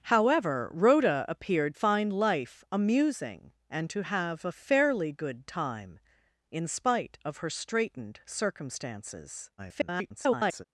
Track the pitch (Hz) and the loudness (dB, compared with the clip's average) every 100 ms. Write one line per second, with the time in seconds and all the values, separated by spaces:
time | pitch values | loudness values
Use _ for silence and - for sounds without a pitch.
0 | - 226 226 311 180 131 117 165 214 302 | 4 4 6 4 2 -2 -4 4 6 8
1 | 240 143 - 165 - 170 147 - 214 208 | 6 2 -2 -6 0 2 2 2 2 4
2 | 208 190 214 165 120 - _ 196 202 254 | 2 2 2 0 -4 -14 _ 0 4 4
3 | 302 - 123 90 - _ _ 151 160 208 | 2 0 -8 -10 -20 _ _ -6 -4 -6
4 | 160 196 170 160 180 - - 277 294 240 | -4 -4 -4 -4 -8 -10 0 4 4 2
5 | 156 143 147 123 135 180 143 110 98 87 | -4 -4 -6 -8 -10 -4 -4 -4 -10 -16
6 | _ _ _ _ _ 160 165 - 254 233 | _ _ _ _ _ -6 -6 -2 0 0
7 | 139 - - - 165 - - 226 226 - | -2 -10 -10 -6 -8 -6 -4 -2 -2 -6
8 | 104 - - - 202 - 139 - 131 104 | -12 -14 -14 -4 -4 -4 -12 -8 -10 -10
9 | - 92 73 - - - 95 - 180 180 | -12 -14 -14 -16 -18 -14 -14 -6 -4 -4
10 | 196 - 277 131 202 - - | -6 -2 0 2 0 -2 -14